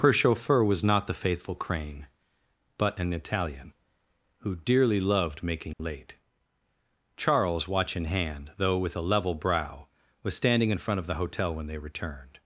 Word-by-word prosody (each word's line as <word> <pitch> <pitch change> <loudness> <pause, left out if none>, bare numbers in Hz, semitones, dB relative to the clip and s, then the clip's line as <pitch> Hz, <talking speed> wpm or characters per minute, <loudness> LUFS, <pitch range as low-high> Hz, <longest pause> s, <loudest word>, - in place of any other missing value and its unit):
Her 145 - +9
chauffeur 120 +2 +5
was 100 -5 +2
not 105 -1 +4
the 115 - -3
faithful 90 0 -2
Crane, 75 -5 -6 0.7
but - - +1
an 90 -1 -1
Italian, 80 -4 -4 0.7
who 100 -3 -4
dearly 120 +4 +4
loved 95 -6 +1
making 80 -2 -5
late. 75 -4 -9 1.0
Charles, 85 -2 +2
watch 95 -1 0
in 85 -3 -3
hand, 80 -5 -3
though 95 -2 +2
with 90 -2 -3
a - - -3
level 90 0 +1
brow, 80 -1 -2 0.3
was - - -1
standing 115 -3 +4
in 100 - 0
front 105 +1 -1
of 90 - -6
the 90 - -2
hotel 90 0 -2
when 80 -1 -7
they 80 0 -7
returned. 75 -3 -9
90 Hz, 165 wpm, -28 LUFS, 80-100 Hz, 1.0 s, Her